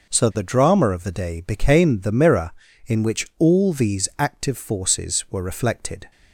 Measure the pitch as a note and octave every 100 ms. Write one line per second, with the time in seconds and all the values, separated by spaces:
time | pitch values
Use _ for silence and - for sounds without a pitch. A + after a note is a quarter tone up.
0 | _ - A#2 G#2+ F#2 B2 D3 G3+ A#2+ F2+
1 | G2 F2+ F2 E2 E2+ A2 - D3 F3 G#2+
2 | G2+ A2+ E3 G#2+ E2 - _ _ - A2
3 | A2 G#2 - _ E3 F#3 G3 D3 A2 G2
4 | - - C#3+ _ - B2 - G#2 F#2 -
5 | E2+ - - G2 F#2 - A#2 - - F#2+
6 | - _ _